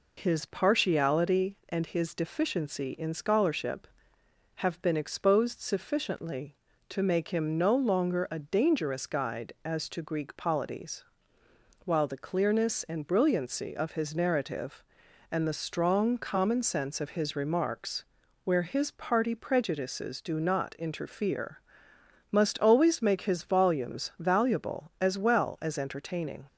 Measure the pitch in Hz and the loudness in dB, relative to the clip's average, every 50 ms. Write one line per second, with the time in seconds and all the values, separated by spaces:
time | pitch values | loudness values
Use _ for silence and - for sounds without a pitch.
0 | _ _ _ - - 185 165 151 - _ - - 190 190 226 - - 190 165 147 | _ _ _ -4 0 0 0 0 -2 _ -4 2 4 4 4 4 4 2 4 4
1 | 139 139 147 165 170 175 185 185 190 196 196 _ _ - - 170 165 - - 170 | 4 4 4 2 2 2 2 2 2 0 -4 _ _ -4 -2 -2 -2 -2 -2 -2
2 | 170 165 - - 165 - - - 320 - - 175 151 143 - - 139 131 - - | -2 -2 -2 -6 -6 -4 -2 -2 -2 0 0 -4 -4 -4 -4 -6 -6 -6 -4 -4
3 | 156 160 160 - - - 214 220 202 165 147 - - 123 135 - - _ _ _ | -4 -4 -4 -4 0 2 2 4 4 2 0 -2 -4 -4 -6 -6 -10 _ _ _
4 | _ _ _ _ _ _ _ _ _ _ _ - - 185 170 _ - 180 160 156 | _ _ _ _ _ _ _ _ _ _ _ -2 -2 -2 -2 _ 0 0 0 0
5 | 143 - - - - 196 196 214 233 240 - - - - 202 185 - - 294 294 | -2 -4 -10 2 4 6 6 6 4 0 -4 -10 -4 -4 -4 -4 -2 -2 -4 -2
6 | - - 170 - - 165 156 127 147 147 - _ _ _ _ _ _ _ - 208 | -2 -4 -6 -6 -6 -8 -6 -8 -8 -10 -14 _ _ _ _ _ _ _ -4 0
7 | 196 190 175 170 165 - - 165 156 151 160 160 175 196 233 277 269 226 190 185 | 0 2 2 0 0 0 -2 -2 0 0 0 2 2 2 2 2 2 2 2 2
8 | 180 180 180 180 180 - 170 156 143 - - 196 262 339 320 - 170 139 131 131 | 2 0 0 -2 -2 -2 -6 -8 -6 0 0 2 4 4 2 2 0 -4 -4 -6
9 | - - - 143 131 117 117 113 117 - - _ _ 160 165 160 - - - 175 | -6 -4 -2 -2 -2 -2 -4 -6 -8 -10 -14 _ _ -4 -4 -4 -4 -6 -8 -10
10 | 156 - 156 151 143 - - - - 170 160 143 123 - - - - 156 - - | -6 -6 -6 -6 -6 -8 -12 -4 -2 0 0 0 -2 -4 -8 -10 -10 -12 -12 -14
11 | - _ _ _ _ _ _ _ _ _ _ _ _ _ _ _ _ 185 165 156 | -14 _ _ _ _ _ _ _ _ _ _ _ _ _ _ _ _ 0 2 2
12 | 151 139 143 - - - - 185 196 208 214 220 226 226 - - - - 165 160 | 2 0 -2 -10 -8 -4 0 2 2 4 4 2 2 0 -2 -4 -6 -6 -6 -6
13 | 147 - 170 208 285 320 247 156 127 - - - 117 - 76 - 156 160 - 160 | -2 2 2 4 4 4 4 2 -2 -4 -6 -6 -6 -6 -4 -4 -4 -2 -2 -4
14 | 156 147 156 165 175 180 170 147 135 - - - - 139 - - _ _ _ _ | -4 -2 0 0 0 2 2 0 0 -2 -6 -6 -6 -8 -10 -16 _ _ _ _
15 | _ - - _ - _ - 165 160 156 147 - - - - 175 170 175 185 202 | _ -20 -20 _ -10 _ -2 0 0 0 -2 -4 -8 -6 -2 0 2 2 4 4
16 | 214 233 247 233 - - - 190 190 208 233 247 226 - - 156 135 139 147 - | 2 2 0 -2 -4 -2 0 0 2 2 2 0 -2 -2 -2 -2 -2 -2 -4 -6
17 | 147 - - 180 156 147 147 143 139 151 165 175 151 117 117 - - - - - | -6 -4 -2 -4 -4 -2 -2 -2 -2 0 0 0 0 -2 -4 -6 -8 -8 -8 -8
18 | - _ _ _ _ _ _ _ _ 190 180 180 175 170 - 277 294 - _ - | -10 _ _ _ _ _ _ _ _ 2 2 2 2 0 0 -2 -2 -2 _ -12
19 | - - 240 226 226 233 233 - - - 269 254 240 - 160 143 127 - - - | -4 0 2 2 2 0 -2 -6 -4 0 0 0 2 0 -2 -2 -4 -6 -6 -8
20 | - - 139 - _ - 160 156 160 175 185 185 117 - - - 165 160 151 - | -8 -8 -8 -8 _ -4 -2 0 0 0 0 0 -2 -4 -8 -6 -6 -6 -6 -6
21 | - - - - 214 190 139 - - - 156 - _ _ - - - - - - | -10 -10 -6 -4 -2 -2 0 -2 -4 -8 -10 -18 _ _ -20 -20 -20 -20 -20 -20
22 | _ _ _ _ _ _ - 208 214 208 - - - 220 226 254 320 339 320 - | _ _ _ _ _ _ 4 4 4 4 2 4 6 8 8 8 6 4 4 2
23 | 226 208 196 180 - 208 180 165 - - 190 185 190 180 165 143 120 123 - 127 | 2 2 2 2 0 -2 -2 -2 0 0 4 4 4 4 2 0 -2 -6 -6 -8
24 | - - - - 165 180 180 202 240 262 214 151 - - - - 151 - _ _ | -10 -10 -10 -4 0 2 2 4 4 2 0 0 -2 -4 -6 -6 -10 -16 _ _
25 | 185 190 190 196 196 233 240 202 143 107 92 _ - 160 151 151 139 139 - 143 | 0 0 0 2 2 2 4 4 2 0 -4 _ -6 -4 -2 -4 -4 -4 -6 -8
26 | - - 185 175 165 147 - - 139 135 _ | -8 -6 -4 -4 -4 -4 -8 -10 -14 -18 _